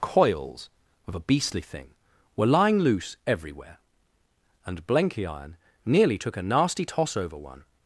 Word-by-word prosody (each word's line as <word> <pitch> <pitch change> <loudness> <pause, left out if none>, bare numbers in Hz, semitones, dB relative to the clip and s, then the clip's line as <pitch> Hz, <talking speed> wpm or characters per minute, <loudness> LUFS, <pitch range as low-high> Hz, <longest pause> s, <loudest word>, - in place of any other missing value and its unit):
Coils - - +1 0.4
of - - -9
a 85 - -7
beastly 135 +9 0
thing 65 0 -15 0.5
were 105 - +2
lying 200 - +5
loose 120 - 0
everywhere, 75 -3 -5 0.9
and 90 -2 -11
Blenkiron 90 - -2 0.3
nearly - - +4
took - - -7
a 95 - -6
nasty 175 - +1
toss 160 -2 -2
over 85 -4 -6
one. 70 -2 -18
95 Hz, 135 wpm, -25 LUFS, -, 0.9 s, lying